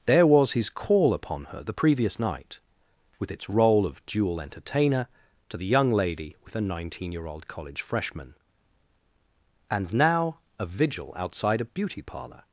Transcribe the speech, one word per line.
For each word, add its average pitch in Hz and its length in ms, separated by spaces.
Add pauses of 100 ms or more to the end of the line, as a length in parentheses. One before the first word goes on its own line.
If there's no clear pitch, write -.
There 160 200
was 147 280
his 113 160
call 180 440
upon - 320
her - 180
the 104 100
previous 127 480
night 87 400 (600)
with - 120
its - 180
role 107 360
of - 200
dual 95 340
entertainer 131 680 (420)
to - 80
the 87 80
young 131 260
lady 87 540
with - 100
a 110 60
nineteen 87 500
year 85 140
old 78 220
college 71 340
freshman. 78 540 (1300)
And 98 240
now 165 440 (220)
a 104 60
vigil 90 520
outside 107 440
a 117 40
beauty - 360
parlor. 127 420 (100)